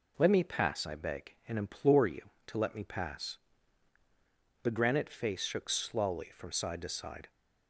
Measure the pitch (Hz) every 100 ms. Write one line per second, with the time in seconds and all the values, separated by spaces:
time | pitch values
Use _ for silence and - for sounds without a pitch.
0 | _ - 165 202 170 - 80 - 82 76
1 | 80 71 - _ - 113 101 - 143 139
2 | 104 69 - _ - 110 107 110 98 -
3 | 85 67 - - _ _ _ _ _ _
4 | _ _ _ _ _ _ 120 113 117 143
5 | - - 113 92 - 107 - - - 113
6 | 101 82 82 - 87 - 92 87 85 -
7 | 82 - - _ _ _